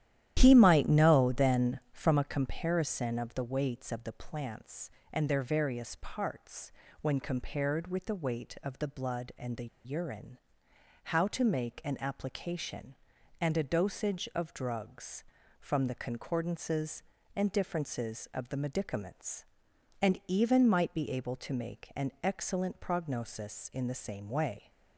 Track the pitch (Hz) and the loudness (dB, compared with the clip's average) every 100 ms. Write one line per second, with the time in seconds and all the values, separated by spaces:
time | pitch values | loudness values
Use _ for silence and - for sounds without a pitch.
0 | _ _ _ - 254 262 196 156 - 151 | _ _ _ 10 12 12 10 8 6 6
1 | 156 147 127 127 135 127 123 - _ - | 8 8 4 2 2 4 0 -2 _ -2
2 | - 147 139 143 131 - 165 175 156 - | 2 2 0 -2 -2 -2 0 0 -2 -4
3 | 120 117 117 - 120 131 139 120 - 113 | -4 -4 -4 -6 -4 -2 -2 -4 -8 -8
4 | 113 - - 156 131 107 - - - - | -8 -12 -10 -6 -8 -10 -16 -18 -18 -18
5 | _ - 147 139 123 151 147 120 117 - | _ -4 0 0 0 0 0 -4 -8 -10
6 | - - 202 - - - - - - - | -10 -4 -6 -6 -18 -18 -18 -20 -20 -6
7 | 151 139 - 127 - 147 143 156 170 185 | -2 -2 -2 -4 -4 -2 -2 -2 -4 -6
8 | - 202 143 120 120 - 143 131 147 - | -4 -4 -2 -4 -8 -10 -10 -6 -8 -4
9 | 131 123 127 - 123 117 120 _ 123 147 | -4 -4 -8 -10 -8 -6 -8 _ -8 -6
10 | 170 104 - 123 _ _ _ _ _ _ | -4 -8 -12 -20 _ _ _ _ _ _
11 | - 165 196 - 247 143 120 - 147 135 | -2 0 0 2 2 2 -2 -6 -6 -4
12 | 135 - 131 - - 175 - - 131 - | -6 -6 -10 -8 -8 -6 -8 -12 -14 -20
13 | _ _ _ - 165 156 147 165 196 - | _ _ _ -4 0 0 0 0 0 0
14 | 208 185 - - 165 - 127 117 101 123 | -4 -4 -6 -6 -6 -6 -4 -4 -8 -16
15 | - - - _ _ _ - 139 131 127 | -16 -16 -20 _ _ _ -2 0 0 -2
16 | - 117 - 170 165 170 - 156 156 - | -6 -8 -4 -2 -2 -6 -2 -2 -2 -10
17 | - _ _ - 202 202 185 160 143 - | -20 _ _ -2 0 0 -2 -4 -4 -4
18 | 113 113 - - 127 139 143 190 202 117 | -6 -6 -8 -10 -6 -4 -2 -4 -4 -6
19 | 95 - - - - _ _ _ _ - | -6 -14 -14 -14 -18 _ _ _ _ 0
20 | 196 185 - 185 226 254 247 180 175 165 | 0 0 -2 0 4 4 6 4 0 -2
21 | 151 131 123 131 - 131 110 110 - - | -4 -4 -6 -8 -6 -6 -6 -12 -12 -6
22 | 135 - 190 - - 180 185 - - 180 | -6 -2 -4 -4 -6 -4 -4 -6 -4 -4
23 | 160 123 117 - 104 - - 131 123 123 | -2 -6 -6 -10 -10 -12 -10 -6 -4 -6
24 | - 101 101 135 147 101 - _ _ | -10 -10 -6 -4 -4 -6 -18 _ _